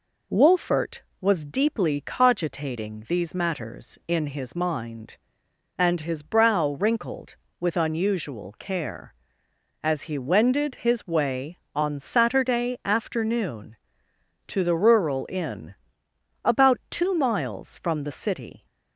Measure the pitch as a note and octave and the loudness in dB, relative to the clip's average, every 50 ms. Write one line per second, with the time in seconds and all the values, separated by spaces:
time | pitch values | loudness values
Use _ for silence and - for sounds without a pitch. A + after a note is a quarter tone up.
0 | _ _ _ _ _ _ F3+ F#3+ C4+ E4 F#4 F4 - - C#3+ C3+ B2 - - - | _ _ _ _ _ _ 4 6 8 8 6 4 2 0 0 0 0 -4 -8 -16
1 | _ _ _ _ F3+ G3 G3 E3 D3+ C#3+ - B3+ C#4 D4+ _ - F#3+ D#3+ C#3+ C#3+ | _ _ _ _ 2 2 2 2 0 -4 -2 0 0 0 _ 2 0 0 0 -2
2 | _ - - - B3+ B3+ A#3+ - E3 C#3+ - - D3 C#3 B2 A2+ G#2+ G#2+ G#2+ A2 | _ -8 0 4 4 4 4 2 -2 -6 -4 -6 -6 -6 -4 -4 -6 -6 -8 -10
3 | G#2+ - E3+ F3+ E3+ E3 - F3+ F3 E3+ D#3 - - A2+ - A#2 - - - - | -4 -2 0 0 0 -2 -2 -2 -2 -2 -2 -4 -6 -10 -10 -12 -12 -12 -14 -12
4 | _ - E3+ E3 D#3 C#3+ C3 C#3+ C3 B2+ - F3 F3+ F3+ D#3 B2 A2+ A#2 A2+ A2+ | _ -2 -2 0 0 -2 -4 -6 -6 -6 -4 -2 -2 -2 -2 -4 -6 -6 -10 -12
5 | G#2+ - - _ _ _ _ _ _ _ _ _ _ _ _ - F3+ F3 F3 E3 | -12 -14 -18 _ _ _ _ _ _ _ _ _ _ _ _ 0 0 0 0 0
6 | D3+ E3 E3 D3+ D3 _ - A3 A3 A3+ A3 F#3 D#3 D3 C#3+ C#3 F#3 A3 A#3 A3 | -2 -4 -4 -6 -6 _ 2 4 4 4 4 2 0 0 0 0 0 0 0 0
7 | - C3+ A2 - - - - _ _ _ _ _ F3 F3 - F3+ E3 D#3+ D#3 D#3+ | -4 -8 -8 -8 -10 -16 -20 _ _ _ _ _ -2 0 2 2 0 0 0 0
8 | F#3 G#3 G3+ E3+ - D3+ C3 G#2+ G#2 G2 - _ - - F#3+ F3+ D3+ A2+ E2+ C#2+ | 0 0 0 -2 -4 -6 -8 -8 -10 -12 -12 _ -8 -6 -4 -4 -4 -6 -8 -10
9 | G#1+ - _ _ _ _ _ _ _ _ _ _ _ _ _ _ - D#3 D#3+ D3 | -14 -18 _ _ _ _ _ _ _ _ _ _ _ _ _ _ -2 0 0 0
10 | - - D3+ C#3 B2 C3 F3 G#3 A#3 B3 B3+ C#4+ D4 D4 - - - A#3 A#3+ A3+ | -2 -4 -4 -4 0 2 4 4 4 4 2 2 -2 -2 -6 -2 0 0 0 0
11 | - - E3 D#3+ D3 C3+ C3 B2+ C3+ D3+ F3 _ _ _ _ D3+ D#3 D3 D3 C#3+ | -2 0 0 0 2 0 -2 -4 -6 -8 -12 _ _ _ _ 0 0 0 -2 -4
12 | - - - A#3+ A#3 A#3 - C4+ B3+ B3 B3 A#3+ A#3+ B3 B3+ - _ - G#3 A3+ | -8 0 2 2 2 4 2 0 0 0 0 0 -2 -4 -6 -6 _ 0 0 0
13 | - - - A#3 A3 A3 A#3 A#3+ G#3+ D#3 A#2+ G#2+ G#2+ G2+ A2 _ _ _ _ _ | -2 -4 -4 -2 -2 0 0 -2 -2 -4 -4 -8 -10 -14 -18 _ _ _ _ _
14 | _ _ _ _ _ _ _ _ _ - - G3+ F3 F3 E3+ E3 F#3+ A3+ A#3 G#3+ | _ _ _ _ _ _ _ _ _ -4 -2 0 2 2 2 4 6 6 6 6
15 | F3+ D3+ C3+ C3+ B2+ - F3+ F#3+ E3+ C3+ G#2+ F#2+ F2 E2+ - _ _ _ _ _ | 4 0 -2 -2 -4 -4 -4 -4 -4 -4 -6 -8 -10 -14 -16 _ _ _ _ _
16 | _ _ _ _ _ _ _ _ - G#3+ A3+ C4+ C4+ C4+ B3 - _ _ - - | _ _ _ _ _ _ _ _ 0 2 4 6 6 4 4 2 _ _ -2 -2
17 | F4 F#4+ F#4 E4 C#4+ B3 A3 F3 C#3 A#2+ G#2 - - - - - - F3 D#3 D3+ | 0 0 2 2 2 2 2 0 -2 -2 -4 -6 -10 -12 -14 -6 -2 -2 -2 -2
18 | C#3 D3 - - - G#3+ F#3 - B2 E2+ - - _ _ _ _ _ _ _ | -2 -4 -6 -4 -2 -2 -2 -2 -6 -14 -14 -18 _ _ _ _ _ _ _